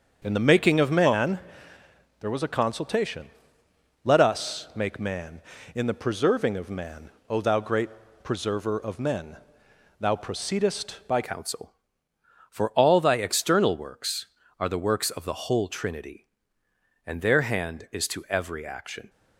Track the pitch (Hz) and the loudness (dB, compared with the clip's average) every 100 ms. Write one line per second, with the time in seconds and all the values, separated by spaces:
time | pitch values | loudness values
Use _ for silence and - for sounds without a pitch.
0 | _ _ 104 104 120 175 175 156 139 165 | _ _ -4 2 6 6 6 4 4 4
1 | 165 107 127 185 - - - - - _ | 4 4 0 -2 -8 -20 -20 -20 -20 _
2 | _ _ 107 131 151 - 113 - 156 226 | _ _ -6 -4 2 4 4 2 -2 -2
3 | 214 - 71 - _ _ _ _ _ _ | -2 -6 -14 -20 _ _ _ _ _ _
4 | 117 156 123 107 - - - 110 101 - | 4 6 6 4 -8 -10 -12 -4 -4 -2
5 | 101 92 82 82 - - - 123 120 113 | -4 -4 -8 -16 -20 -20 -10 -4 -2 -2
6 | 123 101 151 247 120 98 90 95 82 78 | -2 2 2 2 0 -4 -6 -8 -8 -12
7 | 78 _ _ 110 110 107 107 110 113 - | -20 _ _ -2 2 0 2 -2 -2 -8
8 | - _ - 113 110 101 107 107 110 95 | -20 _ -6 -4 -2 -2 -2 -4 -6 -6
9 | 139 110 78 - _ _ _ _ _ _ | -4 -4 -8 -18 _ _ _ _ _ _
10 | 104 104 - 98 - 196 104 - - - | -2 0 -4 -8 -4 0 0 -2 -12 -14
11 | - 127 - 87 107 - - _ _ _ | -2 -2 -2 -8 -8 -10 -12 _ _ _
12 | _ _ _ _ _ - 107 - 139 180 | _ _ _ _ _ -4 2 6 6 6
13 | 156 123 101 - - 180 160 80 71 65 | 4 2 0 -2 2 4 4 0 -8 -10
14 | - - - _ _ _ 92 90 98 107 | -8 -8 -10 _ _ _ -4 -2 0 0
15 | - - 87 82 - 123 98 - 101 78 | -2 -6 -8 -8 0 0 0 -6 -6 -6
16 | 67 71 _ _ _ _ _ _ _ _ | -12 -18 _ _ _ _ _ _ _ _
17 | - 85 101 143 120 101 85 80 - 92 | -10 -4 2 2 2 -2 -4 -10 -12 -8
18 | - 95 - 95 87 80 76 67 - - | -6 -8 -2 -2 -2 -10 -10 -12 -12 -16
19 | - _ _ | -16 _ _